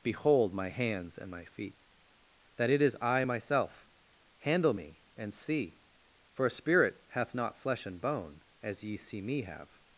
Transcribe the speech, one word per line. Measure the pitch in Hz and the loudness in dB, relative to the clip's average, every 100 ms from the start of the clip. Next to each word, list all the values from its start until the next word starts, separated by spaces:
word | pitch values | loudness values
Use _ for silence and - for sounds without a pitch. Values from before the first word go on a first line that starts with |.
Behold | 120 104 147 143 104 | -2 0 6 6 4
my | 95 95 | 0 -4
hands | 117 120 101 87 - | -2 -2 -2 -6 -10
and | 95 | -12
my | 87 | -12
feet, | 85 - 101 - _ _ _ _ _ _ _ | -14 -10 -10 -10 _ _ _ _ _ _ _
that | - 120 | -2 2
it | 143 | 4
is | 143 - | 4 2
I | 120 127 | 0 2
myself: | 131 120 - 143 90 - - _ _ _ _ _ | 2 -2 0 0 0 -6 -20 _ _ _ _ _
handle | 143 175 160 | 0 4 4
me, | 98 76 80 _ - | 2 -6 -18 _ -10
and | 107 | -10
see; | - - 156 90 - _ _ _ _ _ | -8 -4 -2 -4 -10 _ _ _ _ _
for | - 127 | 0 0
a | |
spirit | - - 175 110 - - | 0 4 6 6 2 -8
hath | 127 117 | -4 -2
not | 127 120 - | -2 -4 -4
flesh | 135 120 98 | -4 -4 -6
and | 90 | -4
bone, | 123 143 80 76 _ _ | -2 -2 -6 -14 _ _
as | 107 98 | -8 -6
ye | 107 104 | -6 -8
see | - 107 | -8 -8
me | 101 143 | -4 -4
have. | 95 76 73 - _ | -6 -12 -16 -20 _